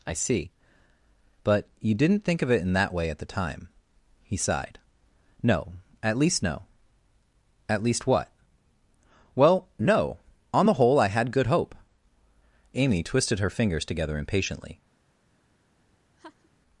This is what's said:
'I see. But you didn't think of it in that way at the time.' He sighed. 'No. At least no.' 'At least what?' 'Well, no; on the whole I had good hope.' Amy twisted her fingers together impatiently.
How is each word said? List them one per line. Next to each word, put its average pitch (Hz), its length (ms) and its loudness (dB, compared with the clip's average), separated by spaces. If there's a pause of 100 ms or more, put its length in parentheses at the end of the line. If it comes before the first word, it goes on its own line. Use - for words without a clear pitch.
'I - 80 -6
see. - 380 -4 (920)
But 104 240 2 (120)
you 110 160 0
didn't 170 280 2
think 170 180 -2
of 131 100 0
it 110 100 4
in 92 120 0
that 95 200 0
way 82 160 -2
at 76 100 -8
the - 60 -10
time.' 87 440 -8 (540)
He 101 140 -8
sighed. - 420 -6 (640)
'No. 92 300 0 (280)
At 110 160 -2
least 156 240 0
no.' 80 240 -4 (1040)
'At 107 140 0
least 117 240 -2
what?' - 240 0 (1040)
'Well, 175 420 4
no; 117 400 0 (340)
on 170 160 4
the 214 80 4
whole 127 260 6
I 104 80 4
had 117 240 -2
good 131 140 2
hope.' 139 280 -2 (960)
Amy 123 300 0
twisted 120 360 -2
her 98 100 0
fingers 87 340 -2
together 78 340 -4
impatiently. - 600 -6 (2000)